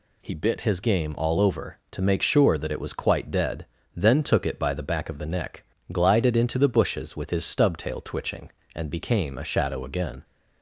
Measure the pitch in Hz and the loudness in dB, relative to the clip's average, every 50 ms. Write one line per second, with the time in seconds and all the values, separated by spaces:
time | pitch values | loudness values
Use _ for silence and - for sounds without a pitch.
0 | _ _ _ _ _ - 92 76 - 110 110 - - 110 98 90 - 120 101 87 | _ _ _ _ _ -8 -6 0 0 0 0 0 0 -2 -2 0 0 0 0 2
1 | 78 76 76 - 80 80 82 87 104 101 80 73 - - - _ _ _ - - | 0 -2 -4 -2 0 0 2 4 4 2 2 -2 -10 -10 -14 _ _ _ -6 -2
2 | 92 101 98 95 - - - 147 143 110 82 73 76 78 76 - 73 78 - - | 0 2 2 2 0 2 4 6 6 6 4 2 -2 -4 -4 -4 -4 -6 -8 -2
3 | - 107 87 76 - 71 78 92 82 65 55 78 - _ _ _ _ _ _ 87 | 2 2 2 2 0 -2 0 0 0 0 -4 -8 -12 _ _ _ _ _ _ 2
4 | 90 107 127 156 147 - 117 95 - 80 73 - 78 71 71 67 71 76 85 80 | 4 4 4 4 4 2 2 2 2 -2 -2 0 -2 -2 -2 -2 -4 -2 -4 -4
5 | 76 - 76 73 76 80 85 90 76 - - - _ _ _ _ _ - 87 87 | -4 -6 -8 -6 -4 -4 -2 -4 -4 -6 -10 -18 _ _ _ _ _ -6 0 2
6 | 87 90 104 117 113 127 113 117 117 117 - 127 135 135 113 120 95 - - - | 4 4 4 4 4 2 2 2 0 2 2 2 2 4 4 2 2 2 0 -6
7 | 67 - - - 73 - 87 82 - - - - 120 98 85 - - - 64 65 | -8 -8 -6 -8 -4 -2 -2 -2 -2 -2 2 2 2 2 2 -2 -6 -6 -6 -6
8 | - - - 71 - - - - - - _ _ _ _ _ - 82 73 76 80 | -8 -6 -6 -6 -4 -6 -8 -8 -14 -18 _ _ _ _ _ -6 -4 -4 -4 -6
9 | - - 120 104 82 69 67 65 76 - - - 76 67 67 65 67 73 69 87 | -2 0 0 0 0 -2 -4 -6 -6 -2 0 0 0 0 -2 -6 -8 -4 -4 -2
10 | 90 69 - - - _ _ _ _ _ _ _ | -2 -2 -6 -10 -16 _ _ _ _ _ _ _